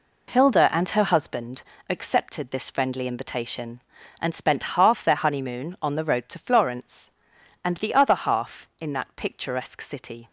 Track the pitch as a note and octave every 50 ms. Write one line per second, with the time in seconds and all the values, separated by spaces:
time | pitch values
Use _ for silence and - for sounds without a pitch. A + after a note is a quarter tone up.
0 | _ _ _ _ _ - - A#3+ C4+ C#4 A3 F3+ D3+ - - E3 F3+ - - G#3+
1 | G3+ - F3+ D#3 - - - B2 A#2 A#2 B2+ - - - - _ _ - - -
2 | - - - D#3 - - - - C#3 C3 - C3 - - _ - C3 C3 B2+ C3
3 | B2+ B2+ B2 A#2 - - - B2+ A#2+ - - - A#2+ A#2 A#2+ B2 _ _ _ -
4 | - - - - - E3 D#3+ - - D#3+ C#3+ B2+ - - - F3 F#3 G#3 A#3 -
5 | - E3+ D3 - - D3+ D3 C#3 C3+ B2+ B2 B2 C3+ E3 F#3 _ - D3 C#3+ D#3
6 | D#3+ D#3 C3+ B2 - - - D#3 _ - B3 A3+ F3 B2+ B2 B2 - - - -
7 | - - _ _ _ _ _ _ _ _ _ _ - F3+ F3 - - G#3 - C4
8 | C#4+ - G3 - - C#3 A#2+ A2+ A#2+ - - - - _ _ _ E3 D3+ C#3 C3+
9 | - _ _ - - - - - - C#3+ B2+ B2+ - - - - - - - C3
10 | - - A#2 A#2+ A#2 _